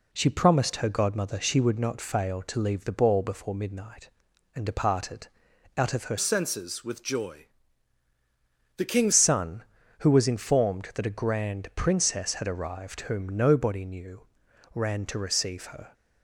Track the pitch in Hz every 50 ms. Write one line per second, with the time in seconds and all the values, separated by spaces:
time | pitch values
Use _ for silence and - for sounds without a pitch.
0 | _ _ _ - - 143 - - - 180 170 143 123 - - - - 110 104 -
1 | 107 101 104 107 98 98 - 98 - - - 139 123 120 107 110 120 117 117 -
2 | - - - 110 95 95 92 92 92 - - 117 107 104 101 95 - - 98 -
3 | 123 113 104 98 95 101 95 - - - 98 101 104 98 98 95 104 110 - -
4 | - - _ _ _ _ _ _ _ _ _ 131 107 104 104 - - 107 95 90
5 | - - - - - - _ _ _ _ _ _ _ _ _ - 131 - - 120
6 | - - 113 98 - - 214 196 170 - - 107 90 87 - - - 117 117 -
7 | _ - 135 123 107 90 76 73 - _ _ _ _ _ _ _ _ _ _ _
8 | _ _ _ _ _ _ _ _ _ _ _ _ _ _ _ - 180 - - 240
9 | 233 208 - - - - 143 104 87 82 85 110 - _ _ _ _ _ _ _
10 | - 156 139 135 117 127 120 107 - - 143 135 117 104 92 92 98 - - -
11 | 104 117 104 - 123 113 110 107 107 104 98 98 98 - _ - - 170 185 185
12 | - - - 98 90 - - - - 101 90 90 85 82 90 92 95 98 - -
13 | - - 117 101 95 92 98 104 117 143 151 143 127 110 98 98 95 95 92 90
14 | 87 95 92 98 - _ _ _ _ _ _ _ - _ - 120 110 107 104 101
15 | 98 - - 107 98 92 - - - 95 90 87 - - - - - - _ _
16 | _ _ _ _